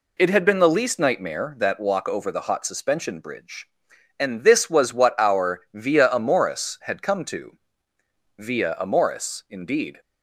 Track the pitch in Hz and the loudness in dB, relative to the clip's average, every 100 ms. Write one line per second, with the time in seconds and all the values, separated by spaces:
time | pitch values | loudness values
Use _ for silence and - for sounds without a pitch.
0 | _ - 175 202 180 190 170 170 247 - | _ 0 2 4 2 4 4 4 -2 0
1 | 143 117 87 78 135 135 98 98 101 95 | 0 0 -6 -6 -8 -2 -2 0 0 0
2 | 95 101 98 87 - 95 - 92 - 151 | -2 -4 -4 -6 -4 -4 -4 -6 -4 -4
3 | - 85 78 65 _ - - _ _ _ | -4 -10 -12 -16 _ -20 -20 _ _ _
4 | _ _ 139 113 160 226 - 160 123 113 | _ _ -4 2 4 4 4 2 2 4
5 | 123 - 107 98 90 87 _ 104 120 151 | 2 4 2 2 0 -4 _ -8 0 4
6 | 127 120 113 175 95 - - - - 98 | 4 2 0 0 0 -4 -10 -10 -10 -6
7 | - 196 - 87 60 _ _ _ _ _ | -4 -4 -6 -10 -12 _ _ _ _ _
8 | _ _ _ _ 107 120 87 78 95 143 | _ _ _ _ -6 -2 -2 -2 -2 0
9 | 120 62 - - _ 101 87 147 92 - | 0 -4 -12 -12 _ -14 -6 -6 -6 -12
10 | _ _ | _ _